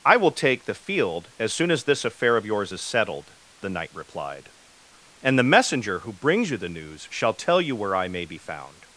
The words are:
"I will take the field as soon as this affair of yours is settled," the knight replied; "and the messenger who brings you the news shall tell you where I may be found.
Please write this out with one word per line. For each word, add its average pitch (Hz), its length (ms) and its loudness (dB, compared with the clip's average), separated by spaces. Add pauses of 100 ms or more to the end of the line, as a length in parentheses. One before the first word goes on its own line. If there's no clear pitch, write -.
"I 185 140 8
will 185 140 6
take 131 340 0
the - 80 -6
field 98 640 -2
as 110 160 -2
soon 170 180 0
as 156 140 2
this 139 220 2
affair 117 320 2
of 104 80 -2
yours 104 260 -2
is 92 120 -10
settled," 87 500 -2 (300)
the 98 80 -6
knight 85 220 -6
replied; 71 600 -12 (720)
"and 131 160 4
the 127 120 4
messenger 117 500 2
who 113 100 -12
brings 156 400 0
you 117 60 -4
the 90 100 -8
news 78 420 -14
shall 113 240 0
tell 175 260 0
you 151 140 -2
where 101 220 -2
I 92 100 0
may 90 180 -6
be 80 140 -12
found. 71 480 -14 (100)